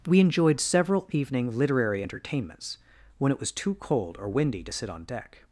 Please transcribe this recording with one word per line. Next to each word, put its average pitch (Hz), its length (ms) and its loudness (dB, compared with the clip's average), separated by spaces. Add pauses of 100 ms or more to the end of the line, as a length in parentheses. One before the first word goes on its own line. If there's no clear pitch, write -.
We 180 120 8
enjoyed 165 400 4
several 180 520 2
evening 127 440 -2
literary 117 480 2
entertainments, - 760 -8 (400)
when 139 140 2
it 131 80 -2
was 107 120 -6
too - 220 -4
cold 101 420 -2
or 101 140 -8
windy 110 340 -2
to 101 80 -10
sit 101 220 -8
on 82 140 -12
deck. - 340 -12 (120)